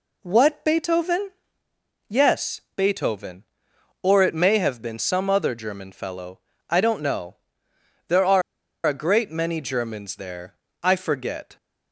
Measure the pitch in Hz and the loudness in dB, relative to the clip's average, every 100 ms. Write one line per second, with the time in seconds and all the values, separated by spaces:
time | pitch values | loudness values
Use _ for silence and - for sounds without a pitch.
0 | _ _ 180 202 294 - - 320 330 339 | _ _ 2 4 4 2 0 0 2 0
1 | 339 359 403 _ _ _ _ _ _ _ | 2 -2 -2 _ _ _ _ _ _ _
2 | _ 226 285 147 - - _ - 196 196 | _ 2 4 2 -4 -10 _ -2 0 0
3 | 135 101 98 90 _ _ _ _ _ _ | -2 -2 -8 -12 _ _ _ _ _ _
4 | 185 196 185 160 180 214 170 120 117 113 | 2 4 4 2 2 2 0 -2 -8 -6
5 | - 185 196 196 156 113 110 101 95 - | -2 -2 0 0 0 -4 -8 -8 -12 -10
6 | 98 92 90 95 _ _ _ 175 220 190 | -8 -8 -10 -14 _ _ _ 0 2 0
7 | 147 110 87 _ _ _ _ _ _ _ | -2 -4 -6 _ _ _ _ _ _ _
8 | _ 180 185 190 - _ _ _ 151 139 | _ 2 4 2 0 _ _ _ -2 -2
9 | 151 214 196 160 165 165 135 127 117 110 | 0 0 0 -4 -2 -4 -2 -2 -2 -6
10 | 101 - 95 90 90 _ _ _ 180 185 | -10 -10 -8 -8 -12 _ _ _ 0 0
11 | - 139 120 90 - - _ _ _ | 0 -2 -2 -6 -10 -20 _ _ _